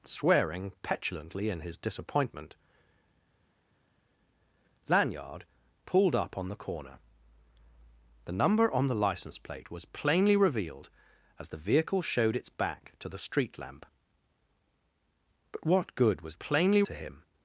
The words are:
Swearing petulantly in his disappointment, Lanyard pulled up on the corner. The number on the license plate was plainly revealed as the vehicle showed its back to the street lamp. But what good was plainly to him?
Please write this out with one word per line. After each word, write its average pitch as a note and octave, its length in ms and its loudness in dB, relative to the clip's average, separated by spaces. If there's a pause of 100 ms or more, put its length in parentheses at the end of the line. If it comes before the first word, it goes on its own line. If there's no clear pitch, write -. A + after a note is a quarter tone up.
Swearing G2 680 0 (100)
petulantly F#2 680 -4
in E2+ 80 -4
his E2 180 -8
disappointment, F#2+ 760 -4 (2250)
Lanyard F2 560 0 (420)
pulled F#3 300 4
up F2+ 200 0
on F#2 120 -2
the G2+ 80 -4
corner. C#2+ 420 -8 (1300)
The - 80 -8
number G3 400 4
on C3 160 2
the B2 80 0
license G2 420 -2
plate - 320 -12
was E2+ 160 -10
plainly F#3+ 500 2
revealed G#2 540 0 (480)
as - 120 -10
the D#2 140 -10
vehicle D#3+ 380 2
showed A2+ 340 0
its - 140 -6
back - 480 -6
to - 100 -12
the F#2 120 -10
street - 380 -2
lamp. C#2 280 -12 (1700)
But - 120 -8
what F3 320 2
good G#2 260 4
was D#2+ 140 -10
plainly F#3 540 2
to - 80 -10
him? D2 320 -12 (200)